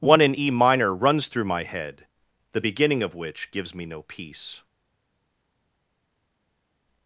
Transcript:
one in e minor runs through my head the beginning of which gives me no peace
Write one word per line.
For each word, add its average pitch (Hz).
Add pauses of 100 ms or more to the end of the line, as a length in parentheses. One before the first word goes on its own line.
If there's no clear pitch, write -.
one 151
in 143
e 143
minor 123
runs 139
through 120
my 87
head 78 (460)
the -
beginning 135
of 85
which 82
gives 92
me 87
no 80
peace - (2500)